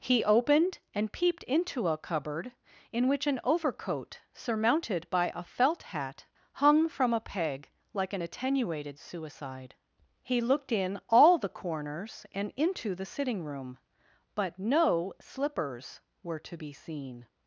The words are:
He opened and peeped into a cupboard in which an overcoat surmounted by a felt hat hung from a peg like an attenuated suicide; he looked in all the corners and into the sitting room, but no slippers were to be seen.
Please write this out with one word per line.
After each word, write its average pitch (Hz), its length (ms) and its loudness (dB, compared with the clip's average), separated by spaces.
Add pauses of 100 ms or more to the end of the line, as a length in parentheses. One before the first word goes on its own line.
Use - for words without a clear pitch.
He 247 200 2
opened 294 560 4 (160)
and 214 160 -2
peeped 349 320 0
into 269 440 0
a 160 100 2
cupboard 156 560 -4 (380)
in 240 160 0
which 277 200 2
an 269 160 0
overcoat 233 760 -2 (120)
surmounted 220 800 0
by 180 240 2
a 175 80 -6
felt 285 400 0
hat 139 420 -6 (280)
hung 302 360 4
from 247 240 0
a 226 80 0
peg 147 480 -4 (240)
like 190 180 -2
an 185 120 -2
attenuated 170 760 -2
suicide; 139 760 -10 (480)
he 247 180 0
looked 247 320 0
in 196 280 0 (100)
all 302 280 8
the 214 120 -2
corners 156 840 -6
and 202 240 -4
into 294 380 0
the 180 100 -6
sitting 233 400 -4
room, 135 340 -8 (560)
but 180 240 -2
no 202 640 2
slippers 156 800 -6 (220)
were 165 180 -6
to - 160 -12
be 151 180 -10
seen. 135 540 -10 (200)